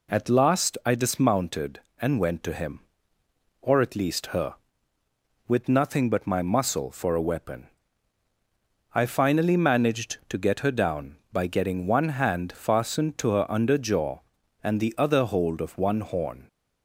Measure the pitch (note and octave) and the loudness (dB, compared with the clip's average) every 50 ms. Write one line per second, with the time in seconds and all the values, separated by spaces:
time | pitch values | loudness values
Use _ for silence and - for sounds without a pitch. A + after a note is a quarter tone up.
0 | _ - G2 G#2+ - - A#2+ B2+ C3+ D3+ F3+ F#3 - - - - _ A#2 B2 A#2 | _ -2 -4 -2 0 2 4 4 6 4 4 2 0 -4 -4 -2 _ 0 0 0
1 | B2+ A#2+ - - C3+ B2 G#2 F#2+ F2+ E2+ - - D2 C#2+ C#2 - _ _ _ _ | 0 -2 0 2 2 4 4 2 0 -2 -4 -6 -6 -6 -6 -14 _ _ _ _
2 | A#2 C3 D3 A2 F2+ E2+ E2+ E2 - F2 D#2 - E2 D2 C#2 - _ _ _ _ | -2 0 0 2 2 0 0 -2 -6 -6 -4 -4 -6 -6 -8 -12 _ _ _ _
3 | _ _ _ _ _ _ _ _ _ _ _ _ - B2 C#3 C#3 B2 - - G#2 | _ _ _ _ _ _ _ _ _ _ _ _ 0 2 4 4 4 0 0 -2
4 | G2 E2+ - - - - - F2+ D#2 - - _ _ _ _ _ _ _ _ _ | -2 -2 -2 -6 -8 -4 -4 -2 -2 -4 -6 _ _ _ _ _ _ _ _ _
5 | _ _ _ _ _ _ _ _ _ - A#2+ B2 - - B2+ C3+ C#3+ - - D3+ | _ _ _ _ _ _ _ _ _ -2 -2 0 2 2 2 2 2 0 0 0
6 | B2+ A#2 G#2+ G2+ - G2+ F#2+ F2+ F2 F2+ G#2 C3 C3 - - D#2+ C#2 B1+ - - | 0 2 0 0 0 0 -2 0 0 0 0 0 0 0 -4 -4 -6 -6 -10 -4
7 | - F2+ E2+ E2 D#2+ E2+ E2+ D2+ _ - C2 B1 - - _ _ _ _ _ _ | -2 0 0 0 0 -2 -4 -4 _ -12 -14 -14 -16 -20 _ _ _ _ _ _
8 | _ _ _ _ _ _ _ _ _ _ _ _ _ _ _ _ _ _ - G#2+ | _ _ _ _ _ _ _ _ _ _ _ _ _ _ _ _ _ _ -2 -2
9 | B2 A#2+ - - C3+ C3+ D3 D#3+ E3 F3 F3+ F3+ E3+ C#3+ B2 A#2+ A#2+ A#2 A2+ A2+ | -2 0 2 2 2 4 4 2 2 2 2 4 4 4 4 4 2 2 0 -2
10 | A2+ - - - _ _ - G2 F#2 G2+ G2+ - - C#3 C3 A2+ G2 E2+ D#2 D2 | -8 -10 -12 -16 _ _ -8 -2 0 0 0 2 -2 -2 0 0 0 0 -2 -6
11 | C#2+ C#2 D2+ _ _ _ - F#2+ F2+ F2 - G2 F#2 F#2+ F#2 F#2 F2+ F#2 A2 C3+ | -10 -12 -18 _ _ _ -4 -4 -4 0 -2 -2 -2 0 -2 -2 0 0 2 2
12 | D#3+ D#3+ C#3 B2+ C3+ A2+ F2+ F2 F2+ F2 - - - - A2 A2 A#2 - - - | 0 -2 -2 -2 -2 -2 -2 -2 -6 -8 -10 -6 0 2 2 2 2 0 -2 -2
13 | D3+ D#3 D3 - - A#2+ G2+ G2+ - - G#2+ G#2+ A#2 A2+ C#3+ D3 B2 G#2+ G#2 E2+ | -2 -2 -4 -2 0 2 2 2 2 0 0 0 2 2 2 0 2 0 0 0
14 | D#2 C#2 C2 - _ _ _ _ _ _ _ _ - G#2 G#2+ G#2 A2 A2+ - - | 0 -2 -6 -10 _ _ _ _ _ _ _ _ -4 -2 0 0 0 -2 0 -2
15 | C#3 D3+ D3+ C#3 B2+ G#2 G#2 F#2 F2 E2 E2 D#2 E2 - - - F#2 G2+ G#2 A2 | 0 2 2 2 2 2 0 0 0 0 -2 -4 -6 -8 -4 -2 -2 0 0 -2
16 | G2+ - - F2+ D#2+ C2+ A#1+ C2 C2 _ _ _ _ _ _ _ | -4 -4 -4 -4 -4 -4 -8 -12 -18 _ _ _ _ _ _ _